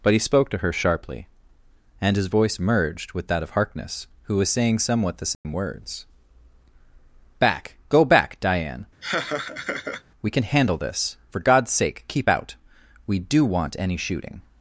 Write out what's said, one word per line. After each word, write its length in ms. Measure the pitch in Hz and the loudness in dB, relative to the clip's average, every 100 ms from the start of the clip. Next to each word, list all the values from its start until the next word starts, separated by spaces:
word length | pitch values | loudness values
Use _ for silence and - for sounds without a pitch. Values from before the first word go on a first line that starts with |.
But 100 | 107 | 4
he 60 | 110 | 2
spoke 300 | - - - | 4 2 2
to 100 | 95 | 0
her 140 | 90 | -2
sharply, 540 | - 90 82 - 60 - _ _ _ _ _ _ _ | 0 0 0 -4 -14 -14 _ _ _ _ _ _ _
and 160 | 95 | 0
his 120 | 101 92 | 0 2
voice 320 | 107 110 - | 2 2 0
merged 540 | 92 113 78 - - | 0 2 0 -4 -10
with 140 | 90 - | -10 -2
that 160 | 85 | -4
of 80 | 80 | 0
Harkness 560 | 101 104 78 - - - - | -2 -2 -4 -12 -12 -14 -20
who 140 | - 101 | -4 0
was 120 | 98 | 0
saying 300 | - 117 110 | 2 2 0
somewhat 400 | - 117 95 - | 0 0 -2 -4
the 60 | |
same 280 | - - 76 | -8 -6 -6
words: 540 | 82 98 52 52 - - _ _ - - - _ _ - - - - - _ | -6 -6 -8 -14 -14 -16 _ _ -20 -20 -20 _ _ -20 -20 -20 -20 -20 _
"Back 360 | 120 87 - - _ | 0 0 -10 -20 _
go 160 | 147 | 4
back, 340 | 143 143 71 - | 6 4 4 -4
Diane! 460 | 95 90 78 62 - _ - 170 - 147 - - - - - - _ _ | 0 0 -2 -8 -14 _ -6 -6 -4 -8 -8 -10 -8 -8 -8 -12 _ _
We 100 | 107 | -2
can 120 | - | -2
handle 340 | 110 143 120 80 | 2 2 2 0
this. 400 | 58 - - - _ | -4 -4 -6 -8 _
For 100 | 98 | -2
God's 320 | 104 127 120 | 4 4 4
sake, 340 | - 76 - - | 0 0 -2 -6
keep 220 | 143 120 | -2 2
out; 260 | 90 - - _ - _ - - | 0 -2 -20 _ -20 _ -14 -2
we 120 | 98 | -2
do 260 | 92 147 | 2 2
want 300 | 135 90 76 - | 4 2 -2 -4
any 180 | 92 85 | -4 -4
shooting." 440 | - 85 - - _ _ | -4 -6 -8 -16 _ _